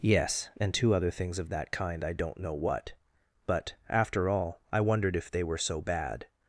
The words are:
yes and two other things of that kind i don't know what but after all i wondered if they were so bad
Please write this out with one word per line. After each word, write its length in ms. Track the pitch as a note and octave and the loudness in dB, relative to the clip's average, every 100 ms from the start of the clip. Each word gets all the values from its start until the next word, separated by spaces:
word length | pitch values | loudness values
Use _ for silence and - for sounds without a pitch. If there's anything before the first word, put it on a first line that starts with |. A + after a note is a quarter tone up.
yes 460 | G#2+ G2 C#2+ - - - | 6 4 4 -4 -6 -2
and 140 | G2+ | -2
two 220 | - A#2 | 2 4
other 160 | F#2+ F2 | 4 2
things 260 | - F2+ F2 | -2 -4 -4
of 120 | E2 | -4
that 220 | D#2 - | -6 -4
kind 320 | - F#2 E2 | -4 -4 -2
i 100 | D#2 | -4
don't 260 | E2+ E2 - | -2 -4 -4
know 160 | F#2 | -6
what 380 | D2+ E2 A#1+ - - _ _ _ _ | -2 -2 -2 -6 -18 _ _ _ _
but 300 | - F2 - - - | -2 0 -2 -16 0
after 420 | - F#2+ G2+ F#2 | 2 2 2 2
all 300 | G2 E2+ - _ | 2 -2 -6 _
i 100 | G#2+ | 0
wondered 340 | G#2+ A2 G2 | 2 4 2
if 140 | F2 - | 0 -2
they 140 | F2+ | -2
were 160 | E2 D#2+ | -2 -2
so 200 | - D#2+ | -2 -2
bad 480 | E2 E2+ C#2+ A1 - _ | -2 -2 -2 -8 -12 _